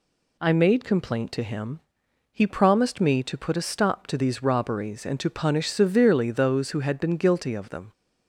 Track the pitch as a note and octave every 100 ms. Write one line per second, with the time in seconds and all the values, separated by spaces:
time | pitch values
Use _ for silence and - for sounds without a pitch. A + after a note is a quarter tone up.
0 | _ _ _ _ E3 E3 E3+ B3 - F#3+
1 | - A#2 A2+ - G#2+ G#2+ A2 D#3 _ _
2 | _ _ _ - G#3 - F#3+ G#3 B3 -
3 | E3 C3 C3 C#3 - E3 - - G3+ -
4 | - C#3 C3 A#2+ C3 B2+ A#2+ G#2+ G#2+ G#2
5 | - C#3 E3 - D#3 D3+ - - G3 G3+
6 | A#3+ D3 A#2 A#2 C3+ C3+ C3+ D#3 C#3 C#3
7 | E3 E3+ F#3 F3 C3+ A2 G2 - G#2 _
8 | _ _